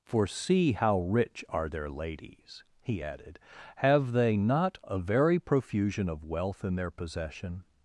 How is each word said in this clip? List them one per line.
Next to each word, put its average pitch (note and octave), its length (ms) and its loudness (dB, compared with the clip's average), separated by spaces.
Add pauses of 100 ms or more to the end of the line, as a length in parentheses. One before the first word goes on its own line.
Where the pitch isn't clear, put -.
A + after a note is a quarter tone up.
For A2 220 2
see F3 460 2
how G#2 300 2
rich G2+ 480 0
are D#2+ 200 -2
their D2+ 200 -6
ladies," - 720 -10 (180)
he G2 220 -4
added; D2 380 -10 (380)
"have C3+ 360 4
they A#2 240 4
not C3+ 480 2
a G2 120 -4
very C3 420 2
profusion G#2 720 0
of D#2+ 140 -6
wealth E2 400 -4
in F#2 120 -2
their F2+ 160 -4
possession? F2 760 -8 (180)